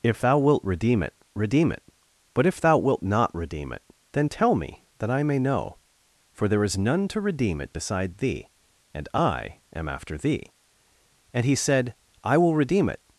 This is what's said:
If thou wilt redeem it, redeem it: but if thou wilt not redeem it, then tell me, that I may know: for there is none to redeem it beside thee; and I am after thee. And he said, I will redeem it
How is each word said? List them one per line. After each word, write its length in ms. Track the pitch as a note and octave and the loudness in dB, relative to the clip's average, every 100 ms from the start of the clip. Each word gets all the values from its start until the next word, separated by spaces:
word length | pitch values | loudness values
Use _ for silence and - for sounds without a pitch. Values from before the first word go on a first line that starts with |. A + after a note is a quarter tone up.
If 200 | A#2 A2 | 0 2
thou 180 | B2 D3 | 2 4
wilt 240 | C#3 D3 | 4 2
redeem 400 | F#2+ F2 A2+ A#2 | 0 -2 2 2
it, 100 | D#2 _ _ | 0 _ _
redeem 380 | G#2 G#2+ C#3 D#3 | -4 0 2 2
it: 100 | - _ _ _ _ _ | -2 _ _ _ _ _
but 140 | - E3 | 0 0
if 140 | - | 2
thou 160 | E3+ D3 | 2 4
wilt 260 | A#2+ - | 2 0
not 320 | F#2+ G#2 A#2 | 0 2 0
redeem 380 | E2 E2 D#2 C#2 | -2 -8 -8 -10
it, 100 | A#1+ _ _ _ | -12 _ _ _
then 160 | C#3+ D3 | -2 -2
tell 260 | - A#3 | 0 2
me, 300 | D3 C#2+ - _ _ | 2 -2 -12 _ _
that 120 | G#2+ | -4
I 120 | C3 | -2
may 160 | D3 C#3 | 0 0
know: 380 | C3 A#2+ - - _ _ _ _ _ | 0 -2 -4 -14 _ _ _ _ _
for 160 | - G#2 | -4 0
there 160 | G#2 | 2
is 140 | G#2 F#2+ | 2 0
none 320 | G2+ E3+ G3 | 0 0 0
to 100 | G#3+ | -2
redeem 400 | G3+ D3+ A2+ D2+ | -4 -2 -2 -2
it 160 | C#2 | -6
beside 460 | - - F#2+ F#2+ F#2 | -10 -6 -4 -4 -4
thee; 300 | C3 E2 - _ _ _ _ | -4 -4 -10 _ _ _ _
and 140 | D3 - | -14 -6
I 460 | - D#3+ C2+ - - _ | -2 -2 -2 -8 -16 _
am 140 | - D#2 | -8 -8
after 300 | C#2 - D2+ | -8 -10 -6
thee. 340 | D3 B2+ - _ _ _ _ _ _ _ _ | -4 -4 -8 _ _ _ _ _ _ _ _
And 120 | B2 | -2
he 100 | B2 | 0
said, 400 | C3+ - C3+ A#2+ - _ _ | 0 2 0 0 -10 _ _
I 160 | A2 D3 | 0 4
will 200 | F3 D#3 | 4 4
redeem 320 | C3 F#3+ A#2+ | 2 2 2
it 100 | - _ | -2 _